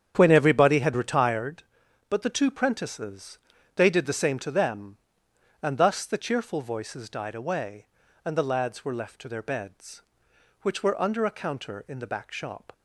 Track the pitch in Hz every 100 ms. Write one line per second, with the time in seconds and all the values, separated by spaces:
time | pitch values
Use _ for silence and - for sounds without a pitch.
0 | _ - 175 156 147 143 143 151 147 123
1 | 123 147 123 113 123 170 _ _ _ _
2 | _ 202 233 - 277 - 262 226 151 -
3 | 107 98 - - _ _ _ - 185 170
4 | 143 135 147 131 - 151 160 104 101 98
5 | _ _ _ _ _ _ - 131 185 -
6 | - 208 - 240 - 151 120 113 107 139
7 | 113 123 107 113 139 180 104 104 _ _
8 | _ _ 170 156 139 127 123 - 143 120
9 | 107 - 120 113 110 131 98 95 - -
10 | _ _ _ _ _ _ 202 - 202 -
11 | 190 220 214 - 175 135 - 101 - 131
12 | 117 107 - - 139 101 - _